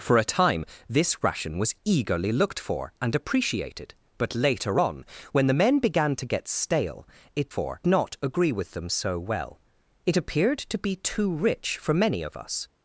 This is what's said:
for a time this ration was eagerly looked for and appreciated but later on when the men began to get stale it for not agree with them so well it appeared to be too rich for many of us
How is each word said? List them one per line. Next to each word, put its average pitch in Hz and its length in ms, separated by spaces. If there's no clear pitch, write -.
for 120 160
a 110 80
time 113 400
this 139 340
ration 85 360
was 110 160
eagerly 104 460
looked 147 280
for 67 400
and 120 140
appreciated - 800
but - 160
later 120 480
on 85 260
when 139 140
the 131 60
men 240 280
began 151 340
to 127 100
get 117 220
stale 92 580
it 143 160
for 67 380
not 175 360
agree 156 300
with 98 200
them 85 160
so 90 300
well 87 420
it 165 100
appeared 185 420
to - 200
be 190 180
too 202 340
rich 175 460
for - 160
many 160 300
of 76 120
us - 320